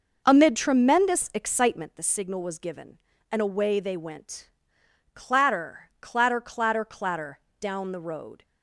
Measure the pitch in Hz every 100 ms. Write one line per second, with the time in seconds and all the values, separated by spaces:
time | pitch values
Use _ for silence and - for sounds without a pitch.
0 | _ _ - 277 311 226 - 262 247 330
1 | 381 359 - 214 - - 247 - 156 -
2 | 165 - 185 190 175 156 175 147 - -
3 | _ _ _ 220 208 190 208 202 190 180
4 | 160 151 - - - _ _ _ _ _
5 | _ - - 254 277 190 156 - - _
6 | - 240 247 240 240 - 226 220 214 -
7 | 190 165 151 143 _ _ 202 196 190 185
8 | 165 156 110 - _ _